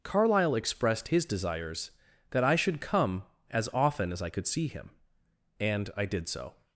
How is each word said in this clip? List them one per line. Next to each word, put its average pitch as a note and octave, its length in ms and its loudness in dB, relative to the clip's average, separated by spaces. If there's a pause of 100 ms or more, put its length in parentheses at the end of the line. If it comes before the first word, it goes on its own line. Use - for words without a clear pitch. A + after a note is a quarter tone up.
Carlyle G3 520 4
expressed - 540 0
his E3 180 2
desires E2 680 -4 (380)
that B2+ 140 2
I C#3+ 100 4
should E3 260 0
come G2+ 440 0 (260)
as A2+ 220 -2
often A#2+ 400 0
as F2+ 100 -6
I E2+ 60 -4
could F2+ 200 -4
see E3 200 -2
him, - 240 -12 (680)
and G#2 360 0
I G#2 100 0
did F#2 220 -2
so. - 280 -10 (200)